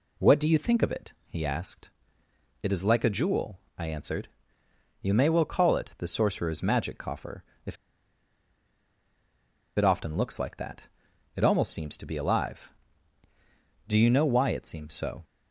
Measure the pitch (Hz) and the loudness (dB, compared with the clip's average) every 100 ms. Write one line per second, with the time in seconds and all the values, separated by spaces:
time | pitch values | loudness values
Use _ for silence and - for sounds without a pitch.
0 | _ _ 95 143 156 156 - 233 - - | _ _ 4 6 4 2 4 2 2 -2
1 | - _ _ 85 76 71 90 - - _ | -10 _ _ -4 -2 -2 -6 -14 -20 _
2 | _ _ _ _ _ _ 98 92 98 117 | _ _ _ _ _ _ -4 0 2 2
3 | 113 101 180 120 53 98 _ - 82 76 | 2 0 -2 -2 -4 -12 _ -8 -6 -4
4 | - 82 - _ _ _ _ _ _ _ | -4 -4 -6 _ _ _ _ _ _ _
5 | 95 104 147 165 156 - 175 80 - - | 0 2 4 2 0 2 2 2 -2 -8
6 | - - 107 - 82 78 95 120 - - | -6 0 0 0 -4 -2 0 0 -2 -8
7 | - 71 - 87 _ _ - - _ _ | -8 -8 -10 -14 _ _ -12 -12 _ _
8 | _ _ _ _ _ _ _ _ _ _ | _ _ _ _ _ _ _ _ _ _
9 | _ _ _ _ _ _ _ - 98 90 | _ _ _ _ _ _ _ 2 2 2
10 | 80 78 120 - 65 - - - - _ | -2 -2 -4 -4 -6 -6 -12 -12 -20 _
11 | _ _ _ - 117 190 120 - 76 - | _ _ _ 0 2 4 0 -2 -6 -8
12 | 76 78 76 107 65 64 - _ _ _ | -6 -4 0 0 -2 -8 -20 _ _ _
13 | _ _ _ _ _ _ _ _ - 107 | _ _ _ _ _ _ _ _ -2 4
14 | 117 127 151 120 135 69 - 80 76 - | 4 4 2 2 0 -2 -6 -8 -8 -6
15 | 73 - - _ _ | -6 -8 -16 _ _